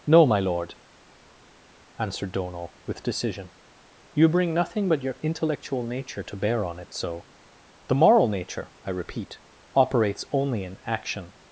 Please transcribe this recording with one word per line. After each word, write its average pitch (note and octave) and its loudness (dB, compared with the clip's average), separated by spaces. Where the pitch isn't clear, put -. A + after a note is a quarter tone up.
"No, D#3+ 8
my A2 4
lord," F2 -2
answered G2 -6
Donal, F2+ -6
with - -6
decision; G2+ -4
"you D#3 6
bring E3+ 2
nothing F#3 -2
but C#3+ 2
your C3 -4
intellectual D#3 -2
nature A#2+ -6
to - -10
bear G#2+ 0
on F2 -6
it F2 -16
so; E2+ -6
the C3+ 2
moral F3 6
nature, F#2+ -4
I G2 -4
repeat, F#2 -6
operates A#2+ 2
only C3+ -2
in F2+ -12
action. G2+ -6